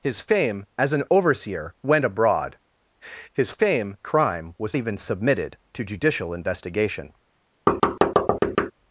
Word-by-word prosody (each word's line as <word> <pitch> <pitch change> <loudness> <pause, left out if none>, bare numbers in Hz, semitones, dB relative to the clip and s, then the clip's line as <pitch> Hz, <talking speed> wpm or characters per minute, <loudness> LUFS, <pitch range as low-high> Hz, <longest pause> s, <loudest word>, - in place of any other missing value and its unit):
His 140 -3 -1
fame 105 - 0
as 135 +4 +2
an 145 -2 +1
overseer 120 - +2
went 150 +1 +4
abroad. 95 - +1 0.8
His - - +1
fame 100 -1 0
crime 85 - 0
was 110 +3 -5
even 115 -7 -2
submitted - - 0 0.2
to - - -6
judicial 105 - -1
investigation. 90 +3 -3
105 Hz, 110 wpm, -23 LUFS, 95-145 Hz, 0.8 s, went